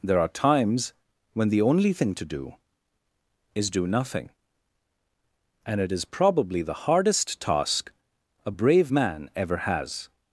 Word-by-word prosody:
There 95 -2 +2
are 80 - +2
times 125 - +2 0.4
when 110 -1 +1
the 105 0 +3
only 190 - +4
thing 105 - -2
to - - -8
do 65 -1 -10 1.0
is 105 -1 -1
do 95 -2 -1
nothing; 125 +8 -3 1.3
and 105 -3 -3
it 95 -1 -2
is 90 -1 -3
probably 105 - +1
the 85 - -8
hardest 190 +5 +3
task - - 0 0.5
a 105 - -5
brave 135 - +4
man 95 - -1
ever - - -2
has. - - -4
105 Hz, 140 wpm, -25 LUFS, 95-145 Hz, 1.3 s, only